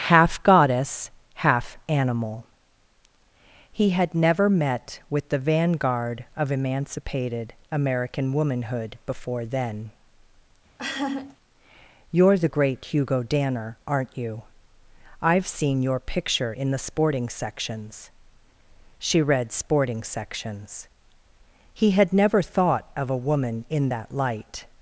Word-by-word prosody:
Half 165 0 +7
goddess, 140 -8 +5 0.2
half 120 - +2
animal. 120 -7 -1 1.2
He 210 -2 +2
had 180 -2 0
never 165 +5 +4
met 145 - 0
with 145 0 -2
the 145 - +1
vanguard 130 -6 0
of 150 -3 -2
emancipated 130 -3 -4 0.2
American 135 -2 -1
womanhood 125 -5 -2
before 125 -2 -6
then. 115 -3 -5 2.2
"You're 185 +3 +7
the 165 -3 +1
great 135 -3 0
Hugo 135 -4 0
Danner, 120 -5 -2
aren't 135 -3 -2
you? 115 -2 -7 0.8
I've 170 +3 +3
seen 135 -4 0
your 130 0 0
picture 130 -5 -1
in 135 +4 -3
the 135 - -1
sporting 145 -7 -1
sections." 110 0 -8 0.9
She 170 - +3
read 135 -6 +1
sporting 130 -7 0
sections. 105 0 -8 0.8
He 215 -2 +3
had 200 -1 +5
never 205 +2 +5
thought 175 -3 +1
of 140 -1 -3
a 130 -1 -3
woman 125 -6 -1
in 145 -4 0
that 115 -4 -6
light. 125 -6 -4
135 Hz, 110 wpm, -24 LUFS, 120-155 Hz, 2.2 s, Half